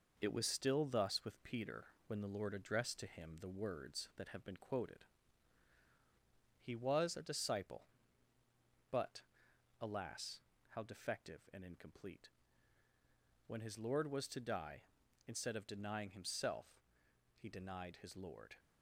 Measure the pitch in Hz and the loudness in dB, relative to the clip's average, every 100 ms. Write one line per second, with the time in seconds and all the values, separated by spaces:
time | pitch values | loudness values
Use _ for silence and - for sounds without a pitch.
0 | _ - 104 117 110 - 135 139 147 120 | _ 2 2 4 2 4 6 6 6 6
1 | 98 - 117 - - 120 107 57 - - | 4 2 -2 -8 -4 -2 -2 -4 -10 -20
2 | - 107 101 101 104 98 - 107 120 - | -4 0 0 2 2 0 4 4 4 -2
3 | 101 - 82 78 95 95 107 80 65 - | -6 -6 -8 -6 -4 -2 -2 -2 -4 -6
4 | - - 95 98 - 95 - 131 107 - | -6 -8 -6 -6 -6 -8 0 2 2 -4
5 | - _ _ _ _ - - - - - | -18 _ _ _ _ -20 -20 -20 -20 -20
6 | _ _ _ - _ _ - 117 123 147 | _ _ _ -20 _ _ -4 0 4 6
7 | 170 - 156 147 - 110 92 - - _ | 4 0 -2 0 4 2 2 -8 -12 _
8 | _ _ _ _ _ _ _ _ _ 127 | _ _ _ _ _ _ _ _ _ 2
9 | - - - - - - _ - 110 104 | 2 -4 -16 -20 -20 -20 _ -6 0 0
10 | 87 - - - _ _ - - 110 107 | -2 -4 -6 -8 _ _ -10 -8 -6 -4
11 | - 107 - 78 - 95 90 82 80 - | -2 -2 -4 -12 -12 -10 -10 -10 -14 -10
12 | 98 78 - _ _ _ - - _ _ | -10 -10 -16 _ _ _ -20 -20 _ _
13 | _ _ _ _ - 113 110 107 113 143 | _ _ _ _ -6 -4 -4 -2 2 2
14 | 156 139 135 135 120 101 76 69 - _ | 2 0 -2 -2 0 0 0 -8 -16 _
15 | _ _ - 117 123 110 98 101 104 107 | _ _ -6 -2 0 -2 -4 -4 0 0
16 | 104 101 - - 127 62 - - _ _ | -2 -4 -4 2 2 2 -6 -20 _ _
17 | _ _ _ - 107 95 92 92 90 80 | _ _ _ -12 -8 -6 -4 -2 -4 -6
18 | 92 95 92 55 55 - _ _ | -10 -6 -6 -8 -12 -16 _ _